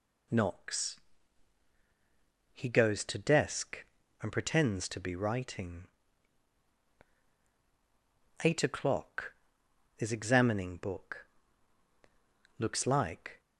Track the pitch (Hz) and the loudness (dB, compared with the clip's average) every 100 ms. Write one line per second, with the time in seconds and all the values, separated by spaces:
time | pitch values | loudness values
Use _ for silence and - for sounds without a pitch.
0 | _ _ _ 117 98 - - - - - | _ _ _ 2 2 -2 -10 -6 -6 -10
1 | _ - _ _ _ _ _ _ _ _ | _ -20 _ _ _ _ _ _ _ _
2 | _ _ _ _ _ - 127 120 113 104 | _ _ _ _ _ -8 2 4 4 2
3 | - 107 - 147 92 - - - - _ | -4 -4 4 4 4 -6 -8 -12 -16 _
4 | _ _ 107 113 - 156 139 95 - 101 | _ _ -4 -4 0 2 2 0 -6 -6
5 | 90 90 104 123 123 - 90 85 90 _ | -6 -4 -2 -2 -6 -10 -10 -12 -16 _
6 | _ _ _ _ _ _ _ _ _ _ | _ _ _ _ _ _ _ _ _ _
7 | _ _ _ _ _ _ _ _ _ _ | _ _ _ _ _ _ _ _ _ _
8 | _ _ _ _ 165 160 143 - 139 92 | _ _ _ _ 0 2 -2 0 0 0
9 | - - - _ _ _ _ _ _ _ | -2 -12 -12 _ _ _ _ _ _ _
10 | 110 113 104 127 123 104 90 90 101 90 | -4 -4 4 4 6 2 -4 -6 -6 -8
11 | _ - - _ _ _ _ _ _ _ | _ -16 -16 _ _ _ _ _ _ _
12 | _ _ _ _ _ - 113 - 120 139 | _ _ _ _ _ -4 -4 -2 2 2
13 | 92 92 - - _ | 0 -6 -16 -20 _